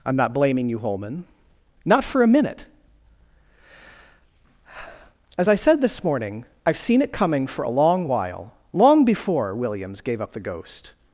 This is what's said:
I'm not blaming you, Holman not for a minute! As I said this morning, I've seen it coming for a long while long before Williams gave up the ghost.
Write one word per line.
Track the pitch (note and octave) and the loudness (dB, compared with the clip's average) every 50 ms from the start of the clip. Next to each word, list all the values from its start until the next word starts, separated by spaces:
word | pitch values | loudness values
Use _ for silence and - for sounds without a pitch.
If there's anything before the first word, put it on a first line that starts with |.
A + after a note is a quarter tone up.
| _ | _
I'm | B2+ C3 | -2 0
not | C3 B2 A#2 A#2+ | 0 0 0 0
blaming | C#3 C#3+ C#3 C3 B2+ B2 A#2+ | 0 0 2 0 0 -2 -4
you, | A#2 A2 | -4 -4
Holman | A2+ A2 G2 F#2+ G2+ G#2 C3+ F3 F3 _ _ _ _ _ _ _ _ _ _ _ _ | -4 -6 -6 -6 -8 -10 -12 -12 -14 _ _ _ _ _ _ _ _ _ _ _ _
not | D#3+ G#3 C4 C4 | 2 2 2 2
for | - - C4+ | 0 2 4
a | A#3+ | 4
minute! | A3+ A#3+ D4+ B3+ - - - - _ _ _ _ _ _ _ _ _ _ _ _ _ _ _ _ _ _ _ _ _ - - - - - - - _ _ _ _ _ _ _ _ _ _ _ _ _ - - - - - - - _ _ _ _ _ - | 6 6 4 4 0 -6 -10 -18 _ _ _ _ _ _ _ _ _ _ _ _ _ _ _ _ _ _ _ _ _ -20 -20 -20 -20 -20 -20 -20 _ _ _ _ _ _ _ _ _ _ _ _ _ -20 -20 -18 -20 -20 -20 -20 _ _ _ _ _ -4
As | - F3+ | -2 2
I | G#3 G#3 | 2 2
said | G3 - D4+ D#4+ D4 | 4 4 2 4 4
this | C4+ A3+ - - | 2 -2 -2 -2
morning, | - F3 C#3+ B2+ A2+ G2+ G2+ A2+ A#2+ _ _ _ _ | -2 -2 -2 -2 -4 -6 -8 -12 -14 _ _ _ _
I've | E3 D#3 | -2 -2
seen | - - - A#3 B3+ | -2 0 2 2 2
it | D4 D4 | 2 0
coming | - - G#3 E3+ D3+ C3+ C3 | 0 -2 0 0 0 0 -2
for | B2 - - | -4 -6 -6
a | C#3 A#2 | -6 -2
long | A#2+ C3+ D3+ E3 F3+ F#3 F3 | 0 2 4 4 2 2 0
while | C#3+ B2+ A2 F#2 F#2 F2+ F2+ F#2 G#2+ _ _ _ _ | -2 -2 -2 -2 -4 -8 -12 -16 -18 _ _ _ _
long | - E3 A3+ C4+ D4+ D#4 C4+ | 0 4 6 6 6 6 4
before | A3+ G#3+ - - G#3 F3 C#3+ A2 G2 G2 | 4 2 0 -2 -2 -2 0 -2 -2 -4
Williams | A#2 A#2+ A2+ G#2 G2+ F#2 F#2+ G2 G2 | -4 -4 -4 -4 -6 -8 -10 -12 -10
gave | _ B2+ A#2+ G#2+ | _ -6 -4 -4
up | G#2 - | -6 -10
the | - A#2 | -10 -10
ghost. | F#2 G2+ F2+ E2 - - - - - - _ _ _ _ | -10 -8 -10 -10 -12 -16 -18 -18 -20 -20 _ _ _ _